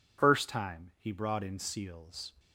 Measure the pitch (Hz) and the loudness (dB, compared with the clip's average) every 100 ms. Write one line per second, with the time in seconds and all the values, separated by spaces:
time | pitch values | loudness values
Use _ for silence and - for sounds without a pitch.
0 | _ - 143 139 - 117 98 82 87 _ | _ 4 6 6 2 -4 -4 -6 -14 _
1 | 110 98 107 107 95 95 - 110 98 82 | -8 -4 -2 -2 -4 -6 -6 -6 -8 -10
2 | 82 - - - _ | -14 -14 -14 -16 _